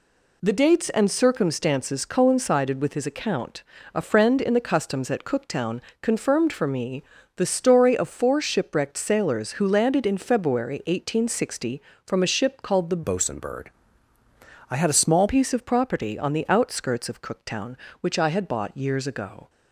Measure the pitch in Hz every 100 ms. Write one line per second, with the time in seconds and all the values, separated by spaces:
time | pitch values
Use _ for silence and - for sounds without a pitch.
0 | _ _ _ _ 180 208 294 339 - -
1 | 202 - 254 254 180 - 165 139 - 135
2 | - - 254 262 - 151 135 131 143 151
3 | 143 - 226 147 101 - _ - - -
4 | - 220 220 262 - 240 - 170 - 135
5 | 127 135 - 277 - 147 113 120 - _
6 | - 226 - 294 330 - 147 135 120 131
7 | _ - _ - 185 - 254 247 247 254
8 | 170 - 247 285 - - 185 156 139 -
9 | - 214 190 113 110 - 196 202 240 277
10 | 208 196 - 240 156 120 127 139 - 180
11 | - 226 226 - 156 - 113 135 - _
12 | - 190 180 - 262 - - 190 170 180
13 | 123 92 - 71 69 62 - _ _ _
14 | _ _ _ _ - - - 131 165 139
15 | - 165 202 269 262 240 - 247 254 202
16 | 107 - 143 151 - 196 262 - - 117
17 | - 113 - - - 110 110 127 - -
18 | 175 180 160 180 185 117 101 139 135 135
19 | 135 123 95 - - _ _